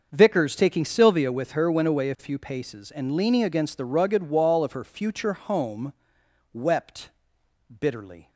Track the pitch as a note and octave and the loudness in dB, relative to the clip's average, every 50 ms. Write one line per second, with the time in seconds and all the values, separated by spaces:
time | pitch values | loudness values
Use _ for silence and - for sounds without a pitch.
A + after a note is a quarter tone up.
0 | _ _ D3 C#3+ G#3 A3 - F#3 D#3 C#3 - - G3 F3 - E3+ D3+ - - - | _ _ 6 6 6 6 8 2 0 0 2 2 2 2 2 0 -4 -2 4 6
1 | A3+ A3 F#3 E3 C#3 B2+ B2 C3 B2+ - - D#3 E3 E3+ D#3+ D#3+ D#3+ D#3+ D3+ C#3+ | 6 6 6 4 0 0 -2 -4 -6 -4 -2 -2 0 2 2 2 2 2 2 0
2 | C3+ C#3 C3+ _ - - C#3 C3+ - - C#3 B2+ A#2+ - - G#2 G2+ - - D3 | 0 -2 -4 _ -6 -8 -8 -8 -8 -10 -10 -10 -10 -12 -16 -18 -18 -14 -10 -8
3 | C3 C3 C#3+ E3+ G3 A#3 B3 B3 A3+ F#3 D3+ D#3+ D#3 D3 - - C3 B2 C3+ D#3+ | -6 -4 -2 0 0 2 2 2 0 0 0 -2 -2 -2 -4 -8 -8 -2 0 0
4 | F#3 G3+ G#3+ G3+ F3+ D3 D3+ D#3 D#3+ E3 E3 E3 D#3 C3 - C3 A2 - - - | 0 2 0 -2 -2 0 0 2 2 4 2 2 0 -2 -6 -10 -12 -12 -10 -6
5 | G3+ A3 G#3 - - G#3+ F#3+ - - - G3+ F3 C3+ A2 G#2+ G#2+ B2 C#3+ - _ | -6 -6 -6 -4 -4 -4 -4 -6 -6 -4 -2 -2 -2 -4 -6 -8 -10 -10 -10 _
6 | _ _ _ _ _ _ _ _ _ _ - A#2 B2 E3 E3 C#3 - - _ - | _ _ _ _ _ _ _ _ _ _ -14 -6 -2 -2 -2 -2 -4 -8 _ -20
7 | - - _ _ _ _ _ _ _ _ _ _ _ _ B2 G#2 C#3+ D3 A#2 A2+ | -20 -20 _ _ _ _ _ _ _ _ _ _ _ _ -10 -4 -4 -4 -4 -4
8 | G2+ F#2+ F2+ E2+ D2+ _ _ | -14 -16 -20 -20 -20 _ _